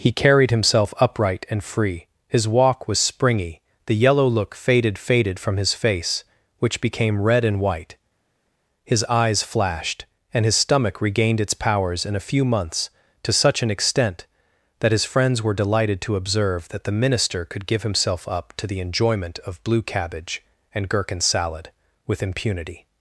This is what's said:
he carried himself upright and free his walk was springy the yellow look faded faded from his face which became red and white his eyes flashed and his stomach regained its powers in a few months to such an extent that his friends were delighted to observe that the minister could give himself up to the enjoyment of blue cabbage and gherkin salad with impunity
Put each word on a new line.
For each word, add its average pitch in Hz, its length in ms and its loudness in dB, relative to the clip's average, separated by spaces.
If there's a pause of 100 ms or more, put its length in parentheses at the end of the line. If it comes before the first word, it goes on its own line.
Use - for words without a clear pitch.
he 123 100 4
carried 139 380 4
himself 110 500 0
upright 101 480 0
and 104 160 -4
free 98 440 -4 (200)
his 110 200 0
walk 127 400 2
was 104 100 -2
springy 101 640 -2 (240)
the - 80 0
yellow 135 320 6
look 110 300 0
faded 117 420 2
faded 110 400 0
from 98 200 -2
his 101 180 0
face - 480 -2 (340)
which - 240 -2
became 110 400 0
red 117 240 4
and 101 140 0
white 92 380 -2 (840)
his 113 200 0
eyes 117 400 2
flashed 90 600 -4 (280)
and 110 120 2
his 110 100 4
stomach 131 440 2
regained 110 400 2
its 104 140 -2
powers 95 540 -2
in 104 80 -4
a 98 120 -6
few 139 160 0
months 107 460 -2 (320)
to - 120 -2
such - 280 2
an 120 80 0
extent 104 560 -2 (540)
that 110 140 2
his 107 120 0
friends 127 380 0
were 107 180 0
delighted 104 400 0
to 110 140 -2
observe 95 540 -2
that - 160 -12
the 104 160 -2
minister 117 440 0
could 98 220 -10
give 107 160 0
himself 98 440 -2
up 90 300 -6
to - 80 -8
the 98 140 -6
enjoyment 92 680 -2
of 90 180 -12
blue 110 200 0
cabbage 85 600 -6 (300)
and 98 160 -4
gherkin 98 320 -2
salad 82 480 -2 (380)
with 107 160 -2
impunity 90 640 -6 (140)